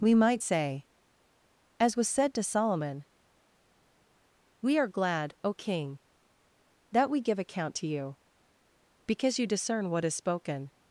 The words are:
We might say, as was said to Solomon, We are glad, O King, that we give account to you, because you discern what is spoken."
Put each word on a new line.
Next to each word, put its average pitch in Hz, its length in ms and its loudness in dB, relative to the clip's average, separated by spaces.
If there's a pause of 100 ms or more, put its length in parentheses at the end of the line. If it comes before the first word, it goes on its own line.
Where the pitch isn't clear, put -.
We 226 140 6
might 226 280 4
say, 143 460 -2 (880)
as 233 200 2
was 233 100 0
said 277 280 2
to 226 80 0
Solomon, 160 640 -2 (1600)
We 285 160 2
are 262 100 2
glad, 175 460 -2 (100)
O 202 80 0
King, 151 480 -4 (880)
that 254 200 2
we 294 100 0
give 220 180 0
account 170 380 -6
to - 140 -6
you, 139 280 -6 (920)
because 247 320 0
you 240 80 0
discern 208 420 -2
what 165 140 0
is 160 100 -2
spoken." 147 560 -6 (200)